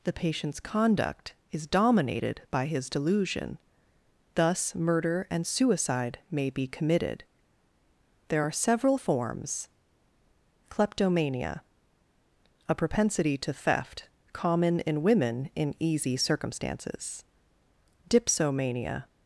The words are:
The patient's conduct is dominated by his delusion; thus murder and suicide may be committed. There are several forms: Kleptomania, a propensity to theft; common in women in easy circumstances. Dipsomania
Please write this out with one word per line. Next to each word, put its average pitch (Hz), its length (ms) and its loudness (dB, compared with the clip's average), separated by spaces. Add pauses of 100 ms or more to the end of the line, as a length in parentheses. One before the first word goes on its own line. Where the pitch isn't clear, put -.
The - 100 -2
patient's 156 460 -4
conduct 214 760 0 (160)
is 156 160 -6
dominated 147 840 2
by 131 160 0
his 139 240 -4
delusion; 170 680 -2 (760)
thus 170 400 0
murder 170 560 0
and 170 160 -2
suicide 131 720 0 (140)
may 139 180 -2
be 135 160 -2
committed. 151 580 0 (1040)
There 156 120 2
are 151 120 2
several 233 460 2
forms: - 760 -2 (1000)
Kleptomania, 165 920 0 (1040)
a 165 60 2
propensity 165 640 0
to - 160 -6
theft; - 560 -4 (240)
common 170 460 2
in 151 200 -2
women 143 540 2
in 147 260 -2
easy 151 340 0
circumstances. - 1080 -6 (840)
Dipsomania 135 1000 0 (180)